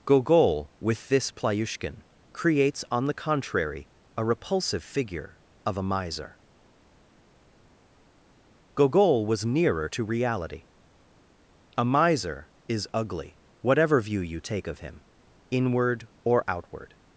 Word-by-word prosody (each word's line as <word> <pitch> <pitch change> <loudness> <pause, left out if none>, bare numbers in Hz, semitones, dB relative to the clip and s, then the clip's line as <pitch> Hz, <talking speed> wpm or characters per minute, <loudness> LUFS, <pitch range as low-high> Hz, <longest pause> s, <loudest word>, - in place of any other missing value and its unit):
Gogol, 135 - +5
with 110 0 -2
this 135 -2 +3
Plyushkin, 110 +1 -3 0.3
creates 140 -4 +2
on 120 +2 0
the 145 - 0
contrary 150 -4 -2 0.3
a 115 - -1
repulsive 180 +11 -1
figure 100 - -6 0.2
of 105 -2 -3
a 100 - -3
miser. 95 -3 -4 2.4
Gogol 145 - +5
was 110 0 -1
nearer 120 - +2
to 120 - -4
reality. 115 +1 -3 1.1
A 120 - +2
miser 125 - +2 0.2
is 110 -5 -3
ugly, 110 -1 -5 0.2
whatever 150 +3 +5
view 105 -1 -4
you 85 -2 -6
take - - -6
of - - -8
him, - - -15 0.4
'inward 125 -2 +1 0.2
or 120 +1 +4
outward. 90 -2 -7
120 Hz, 110 wpm, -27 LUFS, 105-140 Hz, 2.4 s, Gogol